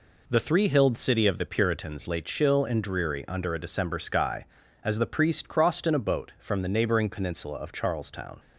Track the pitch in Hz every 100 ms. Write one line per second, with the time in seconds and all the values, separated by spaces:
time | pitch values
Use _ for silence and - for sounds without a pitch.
0 | _ _ _ 117 - 170 208 139 135 117
1 | - 113 104 90 90 - 95 82 80 73
2 | 87 85 - - 147 139 139 113 98 92
3 | 82 71 - 92 90 82 78 - 90 82
4 | - 90 69 55 - _ _ _ 107 107
5 | 117 - 160 156 - - 165 - 165 151
6 | 95 80 - - - 101 92 107 113 113
7 | 107 - 95 82 78 69 67 - 101 80
8 | 69 - 50 50 _